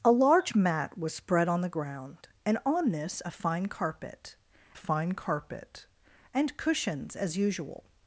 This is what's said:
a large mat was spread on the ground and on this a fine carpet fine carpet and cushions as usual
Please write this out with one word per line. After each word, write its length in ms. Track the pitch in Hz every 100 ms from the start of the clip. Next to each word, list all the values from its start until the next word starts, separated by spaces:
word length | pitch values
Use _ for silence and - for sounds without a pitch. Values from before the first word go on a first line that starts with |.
a 80 | 233
large 440 | 240 262 339 359
mat 420 | 208 185 160 - -
was 160 | 160
spread 340 | - - 175 170
on 140 | 175
the 80 | 180
ground 580 | 170 143 139 131 170 - _ 214
and 120 | 220
on 280 | 277 330 311
this 300 | 156 160 - 180
a 60 |
fine 340 | - 170 170 196
carpet 720 | - 165 - - - - - _ _ -
fine 360 | - - 156 170
carpet 760 | 190 - 147 - - - - - _ _ - -
and 240 | 262 302 -
cushions 580 | 311 320 - 147 151
as 220 | - 190 170
usual 480 | 202 180 143 - - _